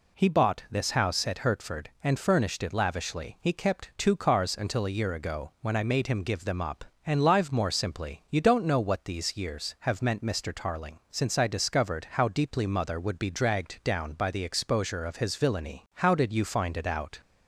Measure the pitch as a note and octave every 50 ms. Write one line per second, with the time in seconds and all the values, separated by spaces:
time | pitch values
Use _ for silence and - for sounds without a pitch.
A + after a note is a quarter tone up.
0 | _ _ _ - F#3 F#3+ D#3 F3 B2+ G#2 F#2 - - - - G2+ - - - C3
1 | G#2 F2+ E2+ - - - G2 - - C3 G#2 - - - F2 D2+ D2 - _ _
2 | - C#3+ C#3 - - - F#3+ D#3+ A2+ F#2+ - - G2+ E2 E2 A2 G#2 F2+ E2+ F2
3 | - - - E2+ D2+ - - _ - E3+ F3 - - G3 F#3+ - - - _ -
4 | - G3+ G3+ - - D#3 B2+ G2+ F#2 F#2 - - G#2 G2 - B2 G2+ G2 G2 G#2+
5 | A2 F#2+ E2+ D#2+ D#2 E2 D#2 D2+ C#2+ - _ _ - A2 A2 A2 G#2+ A2+ B2 C3+
6 | B2+ - B2 G2+ F2+ G2 G#2+ F2 - G#2+ F#2 F2+ F2 D2+ C#2+ _ - - _ _
7 | _ D#3+ D3+ C#3+ C#3+ D#3+ F3+ G3+ F3+ C#3 C#3 A#2+ G#2 F2+ - - - F#2 D#2 -
8 | E2 D2 C#2 - _ _ - D3+ D#3 A3 B3 A#3+ E3+ D#3+ C#3+ B2+ G#2+ F#2+ F#2+ -
9 | _ - F2 E2+ E2+ - - G#2+ F#2+ E2 D2 D2+ - - - _ - C3+ G#2+ -
10 | B2 A#2+ A2+ G2+ - A2+ G2+ - - - - - - F#2+ E2 D#2+ D#2+ D2+ D#2 -
11 | _ _ - - C#3+ A#2+ - - B2 A2 G#2+ F#2+ - - - C#3+ A#2+ F#2+ F2 D#2+
12 | - - - - B2 A2+ F#2+ - D3 - - C3 A2 G2 G2 F#2+ E2+ - E2 E2+
13 | E2+ G#2 F#2+ - G#2+ G2 F2+ - B2+ A#2 G#2+ G2 F2 - - - _ B2 G2+ E2+
14 | D#2 D#2 D#2 - G2+ F#2+ F2+ G2 F2+ E2+ - - - - B2+ A2 G2 - G#2 F2
15 | E2 E2+ - - A#2+ G2 - - D3 C#3 G#2+ E2+ D#2 C#2 - - - _ _ -
16 | - F3+ F3+ D3+ C3+ G#2 G#2 A2 G#2 - - A2 F#2 F2 E2+ E2+ D#2 F#2 D#2+ D#2
17 | D2+ C#2+ - - _ _ _ _ _